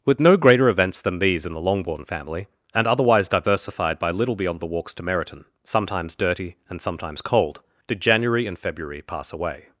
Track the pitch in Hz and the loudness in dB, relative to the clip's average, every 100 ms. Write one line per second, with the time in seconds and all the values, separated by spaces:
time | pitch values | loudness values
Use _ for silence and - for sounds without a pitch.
0 | - 139 160 190 139 123 131 98 92 - | 2 6 6 8 8 8 6 4 0 0
1 | 98 90 98 87 82 80 87 98 85 73 | -4 0 2 2 -4 -2 0 0 -2 -8
2 | 73 82 73 82 101 _ _ 113 113 127 | -8 -10 -6 -8 -10 _ _ -2 0 2
3 | 123 110 95 92 101 98 - - 85 82 | 4 4 2 0 2 0 -2 -6 -4 -2
4 | 85 90 123 101 90 85 85 85 - - | -4 -2 -4 -2 -4 -4 -6 -6 -6 -10
5 | 87 92 78 - - _ - 110 101 95 | -4 -4 -4 -14 -20 _ -4 -4 -2 -4
6 | 82 - 92 87 90 - _ 90 - 85 | -6 -4 -2 -2 -6 -14 _ -8 -6 -6
7 | 82 73 - 120 78 - _ _ - 101 | -10 -10 0 2 2 -6 _ _ -8 -2
8 | 120 113 120 117 110 87 95 80 76 73 | 2 2 2 -2 -2 -6 -8 -8 -10 -12
9 | - 80 69 80 82 73 - _ | -10 -10 -10 -6 -8 -8 -18 _